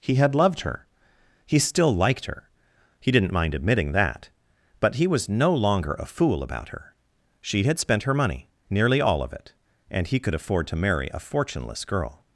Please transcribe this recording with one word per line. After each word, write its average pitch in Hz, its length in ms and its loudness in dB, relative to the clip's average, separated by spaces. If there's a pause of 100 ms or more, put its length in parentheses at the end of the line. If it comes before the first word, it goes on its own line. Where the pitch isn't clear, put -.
He 131 140 0
had 139 200 4
loved 170 260 2
her, - 260 -6 (580)
he 147 140 2
still 151 360 2
liked 98 300 0
her, - 240 -12 (500)
he - 120 0
didn't 98 200 4
mind 82 220 0
admitting 76 400 0
that, 85 360 -2 (500)
but 107 160 2
he 160 120 2
was 160 220 -2
no 131 240 2
longer 101 400 0
a - 120 -8
fool 107 380 0
about 65 260 -10
her. - 240 -18 (460)
She - 240 0
had 151 160 0
spent 107 240 0
her 135 100 -2
money, 117 360 -2 (200)
nearly 117 300 2
all 90 240 0
of - 80 -8
it, - 220 -16 (360)
and 90 180 -2
he 131 120 -2
could - 140 -2
afford 82 340 -2
to - 80 -8
marry 82 380 -2
a - 60 -10
fortuneless 64 680 -6
girl. 85 400 -6 (100)